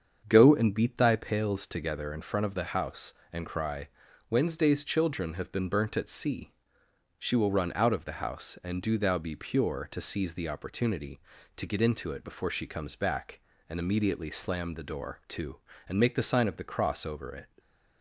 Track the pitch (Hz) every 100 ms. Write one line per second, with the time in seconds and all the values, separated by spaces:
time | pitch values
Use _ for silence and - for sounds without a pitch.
0 | _ _ - 110 131 143 113 101 117 -
1 | 120 110 - 107 107 101 - 87 78 76
2 | 73 73 - 104 104 95 87 95 80 -
3 | - - _ 85 82 82 78 71 71 _
4 | - - _ 117 165 160 151 143 - 160
5 | - - 85 82 87 98 92 101 107 107
6 | - - 151 113 - _ _ _ _ _
7 | _ _ - 123 104 98 90 - 117 95
8 | 76 76 58 - - - 90 90 107 110
9 | 98 90 80 76 - 139 101 67 71 -
10 | - 104 92 87 82 73 - - 120 87
11 | 71 - - - - - 87 101 117 120
12 | 82 69 - - 90 - 82 - 73 -
13 | 95 71 - - _ _ _ 85 87 104
14 | 101 - 80 - - 90 87 80 71 73
15 | - - - - 73 - _ - - 98
16 | 120 - - 127 110 90 87 - 92 73
17 | 82 73 65 69 - _ _ _ _ _